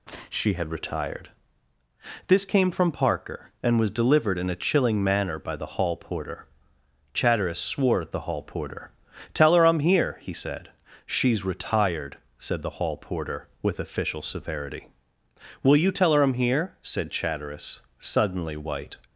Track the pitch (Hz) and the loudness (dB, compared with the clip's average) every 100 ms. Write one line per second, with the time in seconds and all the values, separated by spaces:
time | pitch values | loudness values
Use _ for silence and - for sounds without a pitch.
0 | - - - - 110 87 80 80 - 80 | -14 -16 -8 -2 -2 -2 -4 -4 -4 -4
1 | 73 - - _ _ _ _ _ _ _ | -4 -6 -12 _ _ _ _ _ _ _
2 | - - - 190 - 202 185 - 180 - | -18 -18 2 2 4 4 4 2 0 4
3 | 127 90 - - - _ 117 117 110 107 | 2 2 -4 -12 -14 _ 2 2 2 2
4 | 120 147 113 90 90 90 - 147 123 107 | 4 4 4 0 -2 -4 0 2 2 2
5 | 98 98 98 80 82 78 78 - 92 85 | 2 2 0 -4 -6 -6 -6 -2 -2 -2
6 | - 85 73 73 - _ _ _ _ _ | -6 -6 -6 -10 -14 _ _ _ _ _
7 | _ - 123 117 92 85 - - 131 104 | _ 0 2 2 0 -2 -6 0 2 2
8 | 80 82 85 76 - 82 73 - - _ | 0 -6 -4 -6 -6 -8 -6 -10 -16 _
9 | _ - - - 156 175 165 165 151 190 | _ -20 -8 4 6 8 6 4 2 2
10 | 85 - - 90 80 73 - _ _ - | 0 -4 -8 -6 -6 -8 -12 _ _ -20
11 | - - 131 110 92 87 - 110 98 82 | -6 0 2 2 -2 -4 0 2 2 0
12 | 71 - _ _ - 85 78 - 82 76 | -8 -14 _ _ -4 -2 -4 -4 -4 -4
13 | - 85 73 71 - _ 104 95 80 - | -6 -6 -4 -8 -10 _ -4 -2 -6 -4
14 | 87 78 - 87 80 78 71 71 - _ | -4 -6 -8 -8 -8 -8 -8 -10 -14 _
15 | _ _ _ _ - - 131 147 185 190 | _ _ _ _ -20 0 4 4 4 2
16 | 180 147 135 127 123 135 180 _ - 104 | 2 4 4 2 0 0 -2 _ -4 -4
17 | 80 - 85 76 73 76 - - _ _ | -4 -4 -4 -4 -8 -8 -8 -10 _ _
18 | - 127 107 92 80 76 76 71 73 - | -2 0 0 -2 -4 -4 -6 -6 -8 -16
19 | _ | _